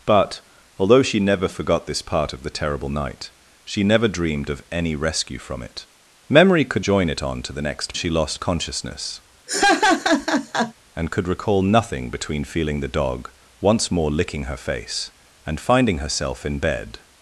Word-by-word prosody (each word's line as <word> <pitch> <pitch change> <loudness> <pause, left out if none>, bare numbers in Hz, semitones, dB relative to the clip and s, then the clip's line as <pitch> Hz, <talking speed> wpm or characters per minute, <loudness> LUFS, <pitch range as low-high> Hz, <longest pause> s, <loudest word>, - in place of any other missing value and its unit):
But, - - +3 0.4
although 120 +8 +7
she 130 -4 +1
never 100 -1 +2
forgot - - -2
this - - -2
part - - -2
of - - -14
the - - -6
terrible 70 -3 -4
night, 70 -2 -6 0.3
she 105 - -2
never 115 +3 +5
dreamed 80 -7 -3
of 70 -4 -6
any 85 -2 -2
rescue 80 +2 -2
from 65 -2 -10
it; - - -12 0.4
memory 170 -2 +8
could 110 -5 -3
join 95 -3 +2
it 70 - -3
on 65 -3 -5
to - - -7
the - - -8
next - - -5
she 90 - -2
lost 80 -1 -1
consciousness, - - -4 1.7
and 80 -1 -5
could 100 -4 -2
recall 95 +1 +1
nothing 95 - +2
between 75 -2 -5
feeling 75 -2 -3
the 70 - -4
dog 60 -1 -3 0.3
once 105 +4 +3
more 80 -4 +1
licking 75 -2 -2
her 70 -1 -8
face 65 - -5 0.3
and 75 +1 -5
finding 125 - +3
herself 75 0 -3
in 70 -1 -4
bed. - - -3
80 Hz, 165 wpm, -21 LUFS, 75-100 Hz, 1.7 s, memory